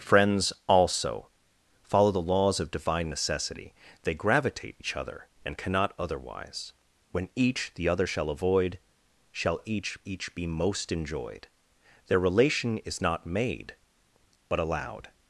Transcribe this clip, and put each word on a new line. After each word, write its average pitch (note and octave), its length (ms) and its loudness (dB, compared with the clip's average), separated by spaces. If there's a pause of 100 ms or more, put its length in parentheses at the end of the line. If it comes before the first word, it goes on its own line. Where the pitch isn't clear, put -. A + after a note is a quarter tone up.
Friends G2+ 500 4 (160)
also E2+ 600 2 (520)
follow G2+ 300 4
the F#2 100 0
laws F#2+ 380 2
of D#2+ 120 -4
divine E2 400 -2
necessity; - 680 -6 (300)
they E2 100 -2
gravitate A#2 640 -2
each - 180 -8
other, - 320 -10 (160)
and - 140 -8
cannot F#2+ 400 0
otherwise: B1+ 760 -8 (380)
When F2+ 220 -4
each B2+ 400 0
the E2+ 140 -2
other F2+ 180 2
shall D2+ 240 -4
avoid, F#2 480 2 (540)
Shall - 340 -2
each G#2+ 400 -6
each - 280 -8
be F2 120 -6
most E2+ 460 -2
enjoyed. C#2+ 560 -6 (600)
Their F#2+ 120 2
relation A2 600 4
is - 200 -10
not E2+ 260 0
made, E2+ 500 -4 (720)
but E2+ 120 0
allowed. F#2 500 -4 (200)